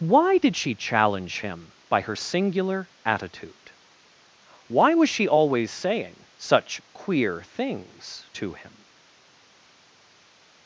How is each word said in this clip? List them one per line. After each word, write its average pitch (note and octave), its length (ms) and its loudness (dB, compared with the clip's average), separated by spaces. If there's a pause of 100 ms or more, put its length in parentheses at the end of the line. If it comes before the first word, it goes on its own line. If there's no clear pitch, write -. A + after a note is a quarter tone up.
Why D#4+ 380 4
did A#3 160 2
she - 180 -4
challenge G2+ 680 0
him E2+ 340 -12 (160)
by G#2+ 100 4
her G#2 160 -6
singular F#3+ 760 -4 (140)
attitude? G#2 680 -6 (960)
Why G3 260 4
was E4 140 4
she - 180 0
always C#3 460 2
saying F3+ 640 -6
such - 460 0 (100)
queer A2 500 -2
things - 880 -10
to F#2+ 200 -8
him? - 320 -20 (1800)